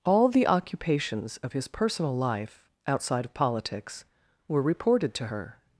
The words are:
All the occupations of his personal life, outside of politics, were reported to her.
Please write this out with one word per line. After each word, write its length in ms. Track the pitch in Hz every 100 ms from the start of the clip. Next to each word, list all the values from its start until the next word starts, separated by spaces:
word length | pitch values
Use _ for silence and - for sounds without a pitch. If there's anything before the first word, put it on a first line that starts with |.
All 260 | - 202 247
the 180 | 254 -
occupations 880 | 180 - 175 165 147 - 110 113 -
of 160 | 123
his 160 | 135 -
personal 480 | - 220 - 156 127
life, 540 | 127 107 107 - _ _ -
outside 400 | 139 - 127 -
of 80 |
politics, 720 | - 131 117 - 104 - - - _ _ _ -
were 160 | 147
reported 500 | 139 170 233 240 151
to 120 | - 110
her. 340 | 107 - - _